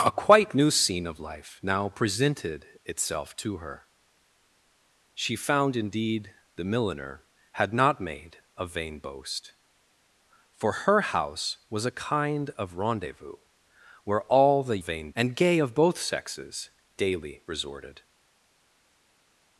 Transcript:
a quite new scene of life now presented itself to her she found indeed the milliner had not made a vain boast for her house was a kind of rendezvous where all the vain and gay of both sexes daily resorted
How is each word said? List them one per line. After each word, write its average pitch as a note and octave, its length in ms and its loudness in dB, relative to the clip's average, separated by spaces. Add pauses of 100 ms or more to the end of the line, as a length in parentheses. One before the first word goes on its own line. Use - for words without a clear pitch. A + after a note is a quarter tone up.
a - 60 4
quite - 460 6
new D3 160 6
scene F2+ 340 0
of D#2+ 140 -8
life D#2 420 -14
now G2 260 2
presented G2+ 960 -2
itself D#2 500 -6
to G2+ 220 -6
her D2+ 300 -12 (1300)
she - 220 -4
found C#3+ 400 0
indeed A2 580 -2 (220)
the E2+ 80 -8
milliner F2 640 -2 (280)
had G2+ 180 0
not C3 300 2
made D#2+ 380 -10 (180)
a F#2 80 -4
vain E2 320 -6
boast - 560 -12 (960)
for - 220 -2
her G3+ 300 4
house - 580 -2 (100)
was G#2+ 160 -4
a B2 60 -2
kind D3 600 -2
of F2+ 260 -8
rendezvous F2+ 580 -4 (680)
where G2+ 200 0
all C#3 400 6
the A#2 160 0
vain D#2+ 380 -6
and B2 200 2
gay F3 240 4
of B2+ 160 0
both E3 240 4
sexes - 720 -8 (260)
daily D#2+ 480 -2
resorted C#2+ 580 -10 (1600)